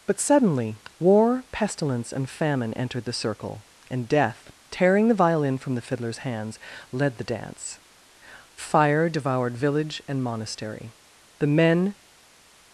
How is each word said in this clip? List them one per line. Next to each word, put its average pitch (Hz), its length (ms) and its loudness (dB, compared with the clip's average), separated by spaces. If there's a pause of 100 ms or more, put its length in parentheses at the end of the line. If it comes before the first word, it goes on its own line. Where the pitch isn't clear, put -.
But 196 120 -2
suddenly 143 580 2 (220)
War, 220 520 4
Pestilence, 139 600 -2
and 131 180 -4
Famine 131 440 -2
entered 123 320 -4
the 120 80 -4
circle, 107 540 -6 (220)
and 123 180 -4
Death, 131 440 0 (180)
tearing 196 380 4
the 233 80 4
violin 160 420 2
from 131 180 -4
the 117 60 -4
fiddler's 117 380 -6
hands, 110 380 -6 (340)
led 131 260 -2
the 113 60 -8
dance. - 560 -10 (760)
Fire 151 540 2
devoured 127 480 -2
village 147 500 -2
and 135 180 -4
monastery. 113 680 -8 (480)
The 147 80 2
men 165 480 4 (760)